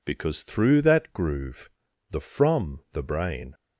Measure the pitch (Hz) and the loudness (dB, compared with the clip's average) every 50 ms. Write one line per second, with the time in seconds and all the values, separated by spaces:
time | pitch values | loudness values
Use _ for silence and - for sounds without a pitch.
0 | _ 76 69 _ - 80 78 - - - - - 107 127 147 147 143 156 156 160 | _ -6 -6 _ -4 -4 -4 -4 -8 -6 0 2 4 4 4 6 6 6 4 4
1 | - _ _ - 90 78 71 69 67 65 65 - - - _ _ _ _ _ _ | 2 _ _ -2 -2 -2 -2 -2 -6 -8 -10 -14 -20 -20 _ _ _ _ _ _
2 | _ _ - 76 - - - - 139 156 165 143 95 76 67 67 _ _ _ 76 | _ _ -8 -8 -8 -8 0 2 2 2 2 0 -4 -6 -10 -14 _ _ _ -10
3 | 69 69 76 80 87 90 78 62 62 65 69 _ _ _ _ | -6 -4 -4 -4 -2 -4 -6 -8 -10 -14 -16 _ _ _ _